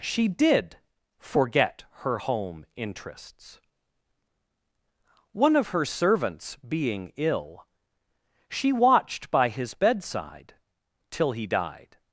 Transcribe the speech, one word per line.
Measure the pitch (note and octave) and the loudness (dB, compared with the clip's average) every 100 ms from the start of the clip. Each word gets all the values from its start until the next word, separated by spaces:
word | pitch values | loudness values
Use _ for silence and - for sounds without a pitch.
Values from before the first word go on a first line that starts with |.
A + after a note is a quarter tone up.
She | - - A3+ | -4 0 0
did | F3 D#4+ A#3 F2 - _ _ _ _ | 4 4 4 0 -18 _ _ _ _
forget | - D3+ B2+ C#3+ A#2+ - - - | -2 2 4 4 2 -2 -20 -8
her | C3+ | -4
home | A2+ - A#2 F#2+ E2 D2 | -4 -2 -2 -4 -10 -16
interests. | - A2 F#2+ - - - _ - - _ _ _ _ _ _ _ _ _ _ _ _ _ _ _ _ _ | -10 -8 -8 -14 -16 -20 _ -20 -20 _ _ _ _ _ _ _ _ _ _ _ _ _ _ _ _ _
One | - C#4 | 2 4
of | D4+ A#3 | 4 2
her | F3+ | -2
servants | D3 - F3 G#3+ A2+ E2 - - A#2+ | -2 0 2 2 0 -6 -16 -16 -6
being | D#3+ C3+ G2+ F2+ - | -4 -2 -4 -8 -4
ill, | D#3+ A2 D2 F2+ _ _ _ _ _ _ _ _ _ | -2 -2 -6 -18 _ _ _ _ _ _ _ _ _
she | - C4+ | -2 0
watched | B3+ B3 C4 - - - | 4 4 4 2 -14 -2
by | D3 B2 | 2 2
his | B2 B2 | 0 -8
bedside | - G#3 A3+ - G2+ D2+ D2 - _ _ _ _ _ _ | 0 0 0 -4 -8 -8 -18 -20 _ _ _ _ _ _
till | - D3+ | -2 -2
he | A#2 | -2
died. | G#2 G2+ E2+ D2 - _ _ | -2 -2 -2 -10 -20 _ _